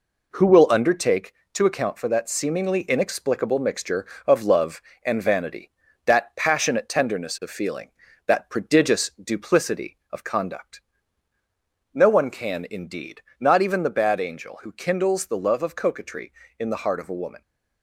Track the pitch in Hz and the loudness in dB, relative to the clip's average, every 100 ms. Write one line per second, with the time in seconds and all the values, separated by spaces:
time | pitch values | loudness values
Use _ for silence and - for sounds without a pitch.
0 | _ _ _ - 190 180 151 113 139 175 | _ _ _ 2 8 8 8 4 2 2
1 | 127 95 - _ _ - 202 - 110 - | 2 0 -2 _ _ 0 0 0 -6 -4
2 | 120 113 - - 143 170 190 190 - 131 | -2 -2 -2 -4 -2 -2 -2 -4 -2 -2
3 | - - - 123 113 135 123 - - 92 | -2 -4 -2 -2 0 0 0 -4 -4 -6
4 | - - - 131 104 90 82 - - - | -6 -8 2 2 4 2 2 -8 -20 -8
5 | 120 113 101 98 82 58 - _ _ _ | -4 -2 0 0 -2 -12 -18 _ _ _
6 | - 117 - - 160 156 160 117 - - | 2 2 2 -4 0 2 0 -2 -2 -2
7 | 131 98 82 - 87 - 98 71 50 _ | -2 -4 -6 -10 -10 -6 -6 -6 -14 _
8 | - _ - - - 113 - 160 131 107 | -20 _ 0 0 0 -8 2 2 4 0
9 | - - 95 107 - 175 - 107 60 _ | 0 -10 -8 -8 2 0 2 -8 -8 _
10 | _ - - - 95 80 - - _ _ | _ -14 -6 -4 -4 -10 -16 -20 _ _
11 | _ _ _ _ _ _ _ _ _ 135 | _ _ _ _ _ _ _ _ _ 4
12 | 196 208 135 - 113 101 87 98 87 87 | 6 6 0 -6 -6 -6 -8 -10 -10 -12
13 | 71 - _ _ 131 180 196 190 151 113 | -14 -18 _ _ 2 2 2 -2 -2 0
14 | 107 101 90 80 - - 110 - 175 185 | 0 0 -4 -8 -18 -18 -18 -8 -4 0
15 | 190 190 - 104 98 123 160 - 185 - | 0 -2 -4 -2 0 0 -2 -2 -4 -4
16 | - 82 60 _ - _ 113 107 104 87 | -14 -14 -16 _ -20 _ -6 -4 -4 -4
17 | 82 90 87 57 _ _ _ _ | -6 -8 -8 -12 _ _ _ _